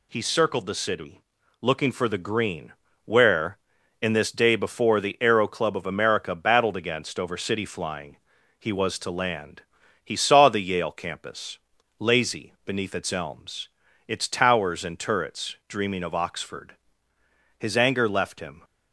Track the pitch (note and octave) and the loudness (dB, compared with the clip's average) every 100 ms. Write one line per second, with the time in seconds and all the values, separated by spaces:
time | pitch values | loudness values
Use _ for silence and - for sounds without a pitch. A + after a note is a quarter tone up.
0 | _ A#2+ - - D#3+ B2+ G2 F#2+ - F2 | _ -6 -2 2 2 0 -4 -6 -6 -6
1 | D2 - _ _ _ _ A2+ C3+ C#3 - | -8 -18 _ _ _ _ 0 2 0 0
2 | A#2 G2+ F2+ A2 A2 D#2+ A#1 _ _ _ | -2 -2 -4 -2 -2 -6 -14 _ _ _
3 | - A2+ A#2 E2+ E2 G2 _ _ _ _ | 2 6 6 4 -2 -8 _ _ _ _
4 | A2+ A2 G2+ - A#2 A2+ G2+ - A#2 G#2 | 0 0 0 2 2 2 -2 0 2 2
5 | G2+ - A#2+ A2+ G#2 - A2 G2 F#2 G2 | -2 0 4 4 2 0 -2 -2 -4 0
6 | A2 G#2 - F2 G#2+ A#2+ A2+ F#2 E2 D#2 | 2 2 -2 -4 4 4 4 -4 -8 -8
7 | D#2 - F2+ F2 - A2 F#2 - E2 D2+ | -8 -8 -6 -6 -4 -4 -4 -8 -8 -8
8 | D2 - _ _ _ _ A#2 F#2+ F#2+ - | -14 -20 _ _ _ _ -6 0 -2 -2
9 | G2+ F2+ F#2 D#2 D2 - _ _ _ _ | -8 -4 -4 -6 -12 -20 _ _ _ _
10 | _ G#2+ - C#3+ C#3 G#2+ F#2 F2+ D#2+ - | _ -4 6 8 8 4 -2 -2 -2 -6
11 | F2+ D2 - - - - _ _ _ _ | -10 -10 -14 -14 -16 -16 _ _ _ _
12 | G#2+ B2 A#2 D#2 - _ - G2 F#2+ F#2 | 2 2 2 -6 -14 _ -8 -6 -4 -6
13 | - F#2 D#2 B1 F#2+ - - _ _ _ | -6 -6 -6 -10 -14 -14 -14 _ _ _
14 | - A2 - - B2 A#2+ F#2+ E2 F#2 E2+ | -10 -8 -6 4 6 6 2 -4 -8 -8
15 | - G2+ D2 - - - _ G#2 G2+ F#2+ | -4 -2 -4 -8 -12 -14 _ -6 -4 -4
16 | F2 F2 F2 - - E2+ - _ _ _ | -4 -4 -4 -6 -12 -14 -18 _ _ _
17 | _ _ _ _ _ _ A2+ A2 B2+ B2+ | _ _ _ _ _ _ -2 2 2 2
18 | A2+ G2 F#2 - D#2 D#2 _ _ _ | 0 0 -2 -6 -16 -16 _ _ _